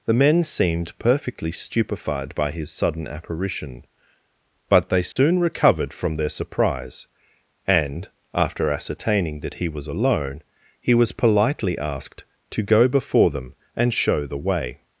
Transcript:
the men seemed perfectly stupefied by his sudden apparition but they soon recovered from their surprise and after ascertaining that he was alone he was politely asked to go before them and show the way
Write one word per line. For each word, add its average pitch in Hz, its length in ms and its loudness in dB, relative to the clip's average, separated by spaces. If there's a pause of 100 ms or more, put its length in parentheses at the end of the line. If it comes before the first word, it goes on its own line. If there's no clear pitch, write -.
the 113 60 4
men 147 300 4
seemed 85 540 0
perfectly 113 540 0
stupefied 78 800 -4
by 76 180 0
his 78 200 -6
sudden 80 360 -2
apparition 80 800 -6 (800)
but 92 220 4
they 92 140 2
soon 160 360 2
recovered 101 540 2
from 80 220 -2
their 76 140 -2
surprise 71 800 -2 (600)
and 80 420 0 (240)
after 78 380 0
ascertaining 82 680 -2
that 73 140 -8
he 87 140 -4
was 73 180 -6
alone 76 540 -2 (380)
he 120 160 2
was 117 160 4
politely 107 680 0
asked 71 480 -8 (240)
to - 140 -2
go 110 240 4
before 127 420 4
them 65 240 -6 (220)
and 123 180 0
show 80 320 0
the 71 140 -6
way 78 420 -4 (180)